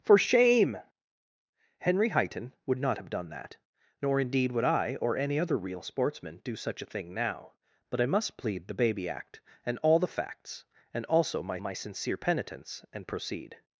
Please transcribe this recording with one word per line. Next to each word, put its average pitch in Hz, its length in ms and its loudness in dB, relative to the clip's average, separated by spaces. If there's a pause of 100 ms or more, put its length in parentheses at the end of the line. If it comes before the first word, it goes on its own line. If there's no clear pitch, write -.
For 208 140 10
shame! 240 600 6 (1000)
Henry 190 300 2
Highton 117 440 -2 (120)
would 127 140 0
not 127 180 0
have 98 120 -12
done 90 200 -4
that; - 280 -12 (440)
nor, 139 180 2
indeed, 127 320 0
would 120 120 0
I 123 320 2
or 117 200 0
any 143 240 -2
other 160 180 0
real 90 260 -6
sportsman 98 600 -4
do 117 120 -4
such - 260 -6
a 104 60 -8
thing 87 260 -8
now; 110 400 -6 (380)
but 120 100 0
I 123 60 2
must 190 300 -2
plead 95 300 -4
the 107 60 -8
"Baby 101 340 0
Act," - 340 -10 (240)
and 123 180 -2
all 160 160 6
the 170 80 2
facts, - 580 -10 (280)
and 117 120 -4
also 151 380 2
my 92 160 -4
my 98 160 -6
sincere 104 420 -4
penitence, - 680 -4 (100)
and 101 120 -8
proceed. 85 520 -8 (220)